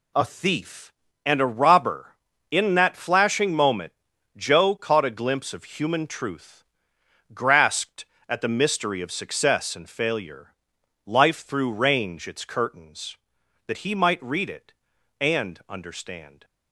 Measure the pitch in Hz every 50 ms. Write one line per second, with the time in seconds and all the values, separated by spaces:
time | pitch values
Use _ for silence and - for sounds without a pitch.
0 | _ _ _ 143 131 - - - - 196 180 113 85 - - - - - _ _
1 | _ _ _ _ _ 143 147 135 135 127 110 110 139 156 175 180 127 113 78 67
2 | - - _ _ _ _ _ _ _ _ 147 180 214 208 180 180 180 180 - -
3 | - - 175 190 202 202 - - 208 196 165 151 147 139 123 98 82 78 _ _
4 | _ _ _ _ _ _ _ 101 98 127 143 165 190 196 202 - - - 151 156
5 | 139 127 110 101 117 127 135 135 - - - - - - - - 147 160 170 165
6 | 160 151 - - 131 107 85 80 - - - _ _ _ _ _ _ _ _ _
7 | _ _ _ _ _ _ 110 - 120 131 139 151 135 110 - - - _ _ -
8 | - _ _ _ _ - 120 117 - 117 117 117 139 151 - - - 107 98 92
9 | 87 85 - - 101 - - - - 143 127 95 - - - 90 82 - - -
10 | 117 113 113 110 95 76 73 67 71 _ _ _ _ _ _ _ _ _ _ _
11 | _ 101 107 127 143 160 156 - - - 143 139 135 123 110 101 123 139 143 131
12 | 107 92 85 80 - 95 80 - - - - 127 117 - - 82 82 78 78 -
13 | - - - _ _ _ _ _ _ _ _ _ _ - - - - 190 214 196
14 | 185 175 175 - 131 120 139 185 202 117 80 71 _ _ _ _ _ _ _ _
15 | _ _ _ _ 139 151 165 147 113 92 82 - - _ 98 92 85 87 82 -
16 | - - 90 85 78 73 69 71 _ _ _ _ _ _